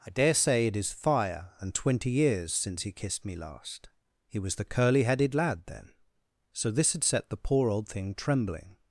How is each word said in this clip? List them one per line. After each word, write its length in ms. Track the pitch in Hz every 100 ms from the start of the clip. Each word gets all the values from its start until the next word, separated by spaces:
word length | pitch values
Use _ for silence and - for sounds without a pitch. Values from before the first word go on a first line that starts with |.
I 60 | -
dare 240 | 95 147
say 320 | 156 - 120
it 100 | 113
is 160 | 104 98
fire 600 | - 156 143 98 85 90 -
and 160 | 95
twenty 340 | - 135 127 127
years 440 | 127 151 98 82
since 280 | - 101 87
he 100 | 104
kissed 320 | - 101 -
me 120 | 101
last. 540 | 87 80 67 - - - _ _ _ _
He 120 | 110
was 160 | 95
the 100 | -
curly 380 | 104 - 123 135
headed 320 | 120 131 139
lad 280 | 143 170 95 -
then." 260 | 55 50 _ _ _ _ _ _
So 200 | - 113
this 220 | 113 160
had 100 | 165
set 260 | - 123 -
the 80 | -
poor 320 | - 135 120
old 180 | 104 107
thing 280 | 101 98
trembling. 600 | 98 - 135 104 80 - - _